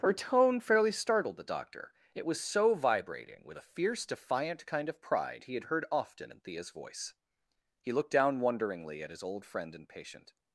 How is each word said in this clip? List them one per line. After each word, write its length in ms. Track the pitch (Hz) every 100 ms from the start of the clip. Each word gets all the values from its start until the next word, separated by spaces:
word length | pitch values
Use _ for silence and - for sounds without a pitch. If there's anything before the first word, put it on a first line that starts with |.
Her 120 | 180
tone 460 | 202 - 254 254 247
fairly 320 | - 220 220
startled 460 | 202 - 220 135 90
the 60 |
doctor, 500 | - 76 - - - _ _
it 100 | -
was 160 | 160 156
so 340 | - 208 220
vibrating 680 | 202 131 107 90 65 58 -
with 140 | - 143
a 40 |
fierce, 440 | - - 190 240 -
defiant 580 | 127 - 131 156 170
kind 240 | - 151 151
of 140 | -
pride 420 | - 113 123 120
he 120 | - 123
had 100 | -
heard 180 | 160 -
often 400 | 147 120 - -
in 100 | -
Thea's 300 | - 82 90
voice. 460 | 82 69 - - _ _ _ _ _ _ _
He 100 | -
looked 200 | 123 151
down 300 | 139 139 131
wonderingly 640 | 123 117 107 90 78 76
at 80 | 78
his 120 | 82
old 240 | 92 101 -
friend 280 | 98 82
and 140 | 80 73
patient. 460 | - - - - _ _